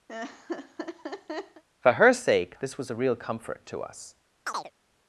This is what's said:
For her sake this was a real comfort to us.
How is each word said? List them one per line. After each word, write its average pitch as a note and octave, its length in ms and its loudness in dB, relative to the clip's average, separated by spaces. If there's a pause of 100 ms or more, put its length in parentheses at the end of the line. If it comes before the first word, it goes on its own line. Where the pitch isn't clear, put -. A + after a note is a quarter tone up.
(1800)
For A#2+ 140 6
her A3+ 200 8
sake F#2+ 460 2
this - 180 -8
was B2 120 -8
a A2+ 60 -4
real B2 200 2
comfort - 520 -8
to C2 140 -8
us. - 340 -14 (920)